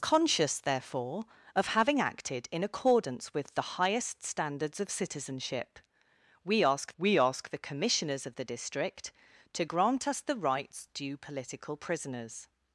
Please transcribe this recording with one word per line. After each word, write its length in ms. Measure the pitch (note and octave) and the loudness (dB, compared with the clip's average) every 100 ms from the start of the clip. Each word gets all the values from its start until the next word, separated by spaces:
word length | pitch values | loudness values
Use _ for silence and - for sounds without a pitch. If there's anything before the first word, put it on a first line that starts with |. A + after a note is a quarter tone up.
Conscious, 580 | - D#4+ E4 - - - | 4 4 4 4 2 0
therefore, 640 | - C3 - C3+ B2 F3+ A3 - - | -2 -2 -2 -6 -4 -6 -10 -16 -2
of 120 | - F#3+ | -2 2
having 340 | A3 A3+ C#4+ | 4 4 4
acted 460 | C#3+ - - C3+ - | 2 -2 -6 -6 -4
in 120 | E3 | -4
accordance 720 | G3+ - C4 A#3+ C#3 B2 - | -4 2 6 6 4 -8 -4
with 200 | D3+ C#3 | -6 -2
the 240 | - - - | -4 -4 0
highest 460 | F#3 A3+ - - | 2 2 -4 -8
standards 560 | - - D3+ C#3+ D3+ - | -8 -4 -4 -2 -4 -4
of 100 | G3+ | -6
citizenship, 920 | - F3+ D3+ - C3+ - C3+ - - _ _ _ _ _ _ | -4 -4 -4 -8 -6 -4 -6 -6 -14 _ _ _ _ _ _
we 200 | F3 A3 | 2 6
ask 300 | C#3+ C#3 - - | 6 4 -2 0
we 220 | G3 F3+ | 4 6
ask 320 | B2+ C3 - | 6 2 -10
the 80 | C#3+ | -10
Commissioners 680 | - C#3+ F3+ - D#3+ C#3 | -8 -2 0 2 0 -4
of 100 | C3 | -6
the 100 | A#2 | -8
District 680 | B2+ A#2+ - C#3 E3 - - _ _ - _ | -8 -6 -6 -2 -4 -4 -16 _ _ -20 _
to 120 | - | -4
grant 440 | D#3+ E3 G#3 C4 C#4+ | 0 2 2 2 -2
us 140 | C4+ | -4
the 140 | - C4 | -2 0
rights 520 | D3+ C3 - - - | 0 0 -4 -14 -14
due 240 | - C#3 C3+ | -8 -8 -8
political 580 | - C#3 B2 - - D3+ | -8 -8 -8 -12 -10 -8
prisoners. 720 | - E3 C#3+ B2 A2+ - - _ _ | -4 -4 -4 -8 -8 -14 -18 _ _